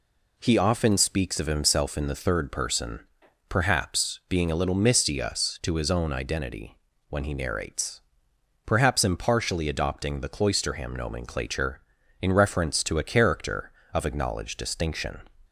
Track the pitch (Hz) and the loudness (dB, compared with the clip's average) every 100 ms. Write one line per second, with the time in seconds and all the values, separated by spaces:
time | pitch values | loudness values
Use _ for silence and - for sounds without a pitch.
0 | _ _ _ _ - 110 98 117 117 98 | _ _ _ _ 2 4 4 4 4 4
1 | - 98 90 - 76 76 73 80 71 - | 2 2 -2 -2 0 2 2 2 0 -2
2 | 71 71 - 87 69 - 62 - 58 57 | -4 -2 0 0 0 -4 -2 -2 -4 -10
3 | - _ _ _ _ 98 87 82 - - | -14 _ _ _ _ 0 2 0 0 -4
4 | - - _ 92 85 80 92 92 113 123 | -4 -6 _ 0 0 0 0 4 4 4
5 | - 69 57 55 - - - 80 76 87 | 2 -2 -4 -4 -4 -4 -2 -2 0 0
6 | 80 65 67 78 65 57 55 _ _ _ | 0 -2 -4 -4 -4 -8 -14 _ _ _
7 | _ 73 71 67 64 52 50 - - - | _ -6 -4 -4 -4 -6 -6 -8 -8 -10
8 | _ _ _ _ _ _ - 110 135 - | _ _ _ _ _ _ 0 4 4 4
9 | 101 85 - 117 - 90 76 71 71 69 | 2 2 2 0 0 -2 -2 0 -2 -2
10 | 73 71 69 - 104 98 - - 62 62 | -6 -4 -6 0 2 2 -2 -6 -8 -6
11 | 58 58 60 64 57 - 65 - _ _ | -6 -8 -8 -6 -4 -2 -4 -4 _ _
12 | _ _ 95 95 101 - 82 - - 78 | _ _ 2 6 6 4 0 -2 0 -2
13 | - 120 110 - - 50 - _ _ 82 | 2 4 4 2 -4 -6 -8 _ _ -2
14 | 80 73 62 53 53 - 57 - 82 78 | -2 -2 -4 -4 -8 -8 -8 -2 -2 -2
15 | 55 76 - - - | -8 -10 -18 -20 -20